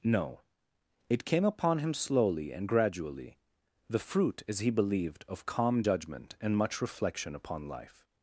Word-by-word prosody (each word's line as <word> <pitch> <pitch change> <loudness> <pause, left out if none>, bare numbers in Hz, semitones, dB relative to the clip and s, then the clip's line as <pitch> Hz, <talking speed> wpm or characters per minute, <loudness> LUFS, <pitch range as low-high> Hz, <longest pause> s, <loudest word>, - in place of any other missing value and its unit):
No; 110 -5 +1 0.7
it 120 +1 +2
came 170 +4 +3
upon 170 -6 +3
him 155 +1 -1
slowly 105 - +2
and 100 +2 -5
gradually, 85 - 0 0.5
the - - 0
fruit, - - 0
as 105 -1 -3
he 115 +4 +2
believed, 100 -8 0
of - - -10
calm 120 0 +2
judgment 90 -7 -2
and 105 -1 +1
much 105 +1 +1
reflection 75 - -3
upon 75 0 -8
life. 75 - -12
105 Hz, 155 wpm, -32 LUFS, 85-120 Hz, 0.7 s, came